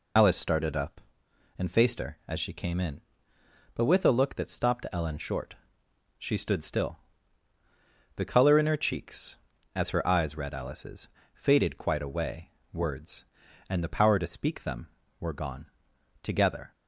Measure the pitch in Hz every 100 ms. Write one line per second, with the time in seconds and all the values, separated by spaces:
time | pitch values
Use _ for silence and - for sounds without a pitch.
0 | _ 110 104 85 - 80 78 76 73 -
1 | _ _ _ _ _ - 90 - 117 -
2 | 67 - - 82 - - 90 87 87 71
3 | _ _ _ _ _ _ _ - 120 185
4 | 156 120 135 - 82 - 123 123 - 87
5 | 82 76 - 95 - - _ _ _ _
6 | _ _ - 104 - 95 - 110 82 -
7 | _ _ _ _ _ _ _ _ _ _
8 | _ - 92 127 143 151 151 156 - 131
9 | - - - - _ _ _ 92 87 87
10 | - 90 80 73 71 69 64 67 - -
11 | - _ _ _ - 143 90 - - 76
12 | 71 78 76 57 80 _ _ 85 82 69
13 | 78 - _ _ - - _ 92 85 -
14 | 110 101 82 - 151 - - 58 - _
15 | _ _ 85 73 71 65 71 _ _ _
16 | _ _ - 92 95 - - _